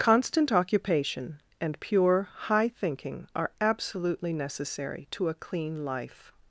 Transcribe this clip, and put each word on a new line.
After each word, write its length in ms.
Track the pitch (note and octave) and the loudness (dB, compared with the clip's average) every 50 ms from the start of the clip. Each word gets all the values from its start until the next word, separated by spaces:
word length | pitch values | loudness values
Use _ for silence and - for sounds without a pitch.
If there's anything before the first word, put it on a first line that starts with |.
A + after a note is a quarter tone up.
Constant 500 | - A#3 A3 A#3+ C4 - - D#4+ D4+ C#4+ | 8 6 6 6 4 2 2 2 2 4
occupation 840 | A#3 F3+ F3+ - - F#3+ - - F3 D3+ C#3 - - - B2+ A#2+ D3+ - _ _ _ _ | 4 4 4 4 0 0 2 2 0 2 2 -2 -6 -6 -8 -10 -12 -14 _ _ _ _
and 180 | F3 D#3 D3+ - | -4 -4 -4 -6
pure, 480 | - - G#3+ G3 F#3 F3+ F3+ F#3+ G3 - - | -4 0 2 4 6 6 4 4 0 -4 -12
high 360 | - - - A3 G#3+ A3 A#3 | -12 -2 0 2 2 2 0
thinking 580 | _ - - E3+ C#3 - - C#3 C3+ - - - _ | _ -2 -4 -4 -4 -4 -8 -10 -8 -10 -12 -6 _
are 160 | - E3 - _ _ | -4 -4 -4 _ _
absolutely 720 | G#3+ G#3+ A3 A3 - - - F#3+ F3 F3 E3+ - - E3+ E3 | 0 0 0 0 -4 -8 -6 -4 -2 -2 -2 -2 -4 -4 -2
necessary 760 | D3+ C#3 C#3 - - D3 - - - C#3+ C#3 C#3 C#3 C#3 _ | -2 -4 -6 -6 -6 -8 -8 -6 -8 -8 -8 -8 -10 -10 _
to 180 | - - F#3+ E3 | -6 -4 -4 -4
a 60 | D#3+ | -4
clean 500 | _ - - - E3+ D#3 D#3 D#3+ D#3 D3 | _ -10 -8 -6 -4 -4 -4 -6 -6 -4
life. 480 | C#3 C3 B2+ B2 B2+ - - - - _ _ - _ | -4 -4 -6 -6 -10 -14 -20 -20 -20 _ _ -20 _